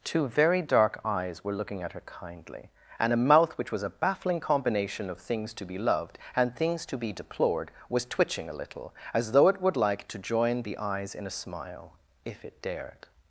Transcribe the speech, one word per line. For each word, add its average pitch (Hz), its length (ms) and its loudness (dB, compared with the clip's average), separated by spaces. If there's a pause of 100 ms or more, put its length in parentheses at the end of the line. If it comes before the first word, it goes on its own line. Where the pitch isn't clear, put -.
Two 156 240 0
very 160 360 4
dark 117 420 4
eyes 92 380 -2
were 101 100 -2
looking 98 300 -4
at 85 80 -6
her 90 100 -10
kindly, 85 720 -12 (280)
and 117 140 2
a 120 100 4
mouth 156 340 6
which 120 140 -4
was 101 120 -2
a 101 60 -4
baffling 180 500 -2
combination 107 720 0
of 85 80 -8
things 110 340 -4
to - 120 -8
be 90 120 -6
loved 95 400 0 (180)
and 123 200 2
things 165 320 -2
to 135 100 -4
be 117 160 -4
deplored 85 580 -2 (160)
was 120 180 0
twitching - 440 -2
a 76 80 -8
little, - 380 -10 (180)
as 110 180 0
though 143 160 8
it 196 140 4
would 185 160 2
like 104 300 0
to - 100 -10
join 117 460 0
the 110 140 -6
eyes 98 360 -4
in 98 140 -8
a 92 100 -8
smile, 87 560 -10 (320)
if 107 180 -10
it - 200 -14
dared. 73 440 -6 (240)